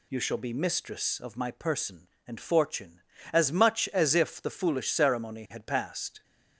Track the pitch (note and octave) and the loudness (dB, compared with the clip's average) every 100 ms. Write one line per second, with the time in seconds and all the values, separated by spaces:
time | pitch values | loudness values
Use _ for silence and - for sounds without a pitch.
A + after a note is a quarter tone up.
0 | _ C3 - A#2 A#2+ A#2+ F3 - - G#2 | _ -4 -2 -2 -2 -2 -2 -2 -6 -6
1 | - - B2 A2+ B2 - E3 C#3+ - F2 | -6 -6 -10 -6 -8 -4 -2 -2 -4 -10
2 | _ _ - A2+ - E3 D3 - F2+ E2+ | _ _ -12 -12 4 4 4 -4 -10 -20
3 | _ - - E3 C#3 E3+ A3 - - G3 | _ -20 0 2 2 4 4 4 -2 2
4 | D3+ D#3+ D#3 - C#3+ - F3+ C3 A2+ - | 4 4 2 -2 -8 -2 0 0 -2 2
5 | C#3+ A#2+ A2+ A2 A2 A#2 - C#3 F#2 - | 2 2 -4 -10 -12 -14 -2 -2 -2 -10
6 | - - _ _ _ | -12 -12 _ _ _